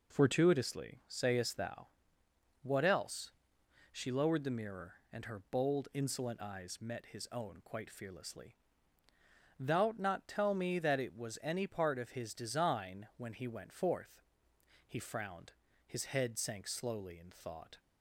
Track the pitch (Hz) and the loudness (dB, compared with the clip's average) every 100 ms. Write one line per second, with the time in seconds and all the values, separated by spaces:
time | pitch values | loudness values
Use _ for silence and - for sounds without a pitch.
0 | _ - 135 - 175 170 - - 58 - | _ 6 6 8 6 6 2 -6 -10 -14
1 | _ - 127 123 117 - 90 - - _ | _ 0 2 4 2 -2 -4 -6 -16 _
2 | _ _ _ _ _ _ 127 135 170 170 | _ _ _ _ _ _ 0 4 6 4
3 | - - - _ _ _ _ _ - - | 0 -8 -10 _ _ _ _ _ -16 -6
4 | 131 127 151 160 139 120 107 92 87 - | -2 2 4 4 0 -2 -4 -8 -12 -14
5 | _ - 110 107 - 131 135 143 131 143 | _ -10 -8 -10 -2 2 4 2 0 -2
6 | 139 - 123 113 104 95 92 - 113 117 | 0 0 -4 -4 -8 -8 -10 -8 -6 -8
7 | - 107 - 120 104 85 - 110 92 - | -8 -12 -8 -6 -8 -10 -8 -8 -8 -10
8 | 98 85 - - 64 _ _ _ _ _ | -12 -10 -12 -12 -16 _ _ _ _ _
9 | _ _ _ - _ - 135 170 220 226 | _ _ _ -20 _ -6 2 4 4 4
10 | 196 190 - - 208 196 180 180 160 135 | 0 0 -4 2 2 4 2 2 4 4
11 | 117 95 117 107 151 180 190 - 156 127 | 2 -4 -8 -4 -2 0 -2 2 2 2
12 | 120 131 110 - 117 127 170 120 92 95 | -4 -6 -6 -6 -2 2 4 2 -2 -10
13 | 107 - 120 107 123 113 92 - 180 117 | -14 -8 -8 -4 -6 -6 -12 0 2 2
14 | - - _ _ _ _ _ - _ - | -4 -20 _ _ _ _ _ -20 _ -8
15 | - 117 101 87 90 _ _ _ _ 120 | -6 -6 -6 -8 -16 _ _ _ _ -8
16 | - 139 123 110 - 104 - - 120 110 | -2 0 0 -2 -4 -6 -6 -4 -4 -4
17 | 95 85 87 - - 82 - - _ _ | -6 -12 -16 -12 -10 -10 -14 -20 _ _